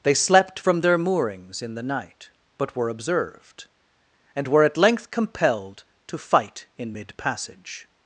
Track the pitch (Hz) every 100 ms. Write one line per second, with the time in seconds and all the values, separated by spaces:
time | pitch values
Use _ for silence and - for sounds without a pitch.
0 | 143 139 - 190 190 - 185 175 175 175
1 | 175 185 117 95 92 95 117 113 127 135
2 | 92 _ - _ _ - 135 131 117 113
3 | 113 175 87 - _ - - _ _ _
4 | _ _ _ 139 135 151 151 156 202 233
5 | - - 214 - 156 110 95 95 _ _
6 | - 160 - 147 104 - - - 117 107
7 | 101 - 139 117 - 95 - - - _